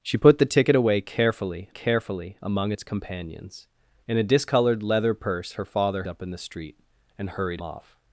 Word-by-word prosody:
She - - -2
put 150 -1 +9
the 140 - +5
ticket 140 +1 +5
away 110 -6 +4
carefully 100 -4 -2
carefully 100 -6 -3
among 100 +1 -2
its 105 -1 -6
companions 90 -5 -10 0.4
in 115 0 0
a 110 - +3
discolored 125 -3 +3
leather 110 +1 +1
purse 95 -5 -5
her 100 - -7
father 100 -1 -1
up 90 0 -11
in 90 - -8
the 90 - -9
street, 85 -2 -12 0.4
and 100 -2 -7
hurried 90 -2 -5
off. 85 - -13
100 Hz, 175 wpm, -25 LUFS, 90-115 Hz, 0.4 s, put